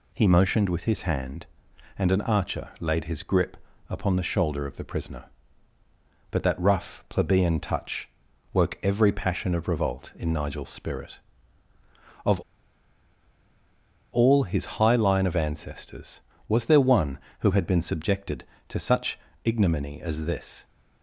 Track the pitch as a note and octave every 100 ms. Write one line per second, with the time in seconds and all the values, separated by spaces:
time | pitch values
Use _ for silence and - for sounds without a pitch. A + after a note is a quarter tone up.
0 | _ - G#2 F2 F#2+ G#2+ G2 F2 - G#2+
1 | - C#2 C2 D2+ - _ _ - - -
2 | F#2 F#2+ - G#2+ F#2+ - - - D#2+ D#2+
3 | D#2+ D#2+ - F#2 F2 - - _ - F#2
4 | G#2 F2+ F2+ - D#2+ C#2+ C#2 - - D#2+
5 | D2+ B1+ - _ _ _ _ _ _ _
6 | _ _ _ F#2+ F2+ E2+ F#2 F#2+ - -
7 | _ - E2 F#2+ F2+ D#2 - C#2+ - -
8 | - _ _ _ _ F#2+ E2+ - G2 G2+
9 | G#2 G2+ F#2 F2 F#2 F2 D#2+ D#2 D2 B1+
10 | - - E2+ D#2 D2 D2 C2+ - E2 C2+
11 | - - _ _ _ _ _ _ _ _
12 | - - G#2 G2 - _ _ _ _ _
13 | _ _ _ _ _ _ _ _ _ _
14 | _ A2+ B2 C#3+ G2+ F#2+ - - A2 A#2+
15 | G#2 F#2+ F#2+ E2 D#2 D2+ - - - C2+
16 | - - _ _ - A2+ - D3+ B2+ A2+
17 | D2+ C2 - _ G#2+ F#2+ E2+ F2+ - E2+
18 | - F#2+ - C#2 - _ _ - - D3+
19 | - - _ _ A#2 A#2 F#2 D#2+ C#2+ D2
20 | E2+ D#2 D#2 D#2+ - - - _ _ _